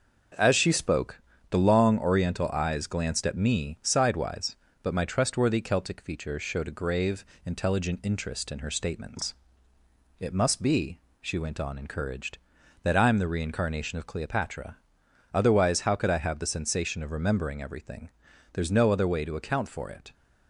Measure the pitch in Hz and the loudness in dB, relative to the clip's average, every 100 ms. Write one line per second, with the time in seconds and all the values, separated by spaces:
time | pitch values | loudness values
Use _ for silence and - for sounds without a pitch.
0 | _ _ _ - 110 131 170 160 - 76 | _ _ _ 4 6 6 4 2 2 2
1 | 64 - _ _ _ 92 98 110 113 110 | 0 -10 _ _ _ 4 6 8 6 4
2 | 87 95 90 90 87 73 80 76 73 87 | 2 2 2 0 -2 0 -2 -2 -4 -2
3 | 82 82 - 87 110 110 71 78 - 139 | -2 0 -2 0 0 0 -2 -6 -2 2
4 | 127 85 57 - - - _ _ - 87 | 2 0 -4 -6 -10 -12 _ _ -2 0
5 | 87 - 131 - 120 110 - 95 - - | 0 0 -2 2 2 0 0 -2 -2 -10
6 | - 107 76 73 - 87 78 78 85 87 | -8 -8 -6 -6 -4 -4 -4 -4 -2 0
7 | 92 98 - - - 87 95 98 87 90 | 0 -2 -10 -14 -8 -2 0 0 0 -4
8 | 101 104 - - - 69 73 - 87 80 | -2 -2 -4 -8 -8 -8 -6 -4 -4 -6
9 | - - - - _ _ _ _ _ _ | -10 -8 -10 -10 _ _ _ _ _ _
10 | _ _ 87 92 120 - 131 143 69 - | _ _ -4 0 2 2 2 2 0 -8
11 | _ _ - 90 80 71 71 69 71 - | _ _ -6 -4 -4 -4 -6 -6 -8 -6
12 | 69 65 - - _ _ _ _ 92 85 | -6 -6 -10 -14 _ _ _ _ 0 4
13 | 120 110 87 82 78 78 85 78 - 85 | 4 4 2 0 -2 -2 -2 -2 -6 -8
14 | - 87 78 113 80 - - - _ _ | -8 -8 -4 -4 -4 -8 -14 -18 _ _
15 | _ _ _ 95 113 104 90 87 110 101 | _ _ _ 2 6 6 6 4 0 0
16 | 98 85 80 76 78 82 78 90 85 82 | 2 2 0 -4 -4 -4 -4 -2 -2 -6
17 | 76 78 90 104 78 71 67 69 - - | -6 -2 0 0 0 -6 -8 -10 -12 -14
18 | 80 _ _ - _ - 82 104 117 98 | -14 _ _ -20 _ -4 2 4 4 4
19 | 92 82 76 78 - 139 101 - 52 50 | 2 0 -2 -6 -4 -4 -4 -8 -10 -12
20 | - _ _ _ | -18 _ _ _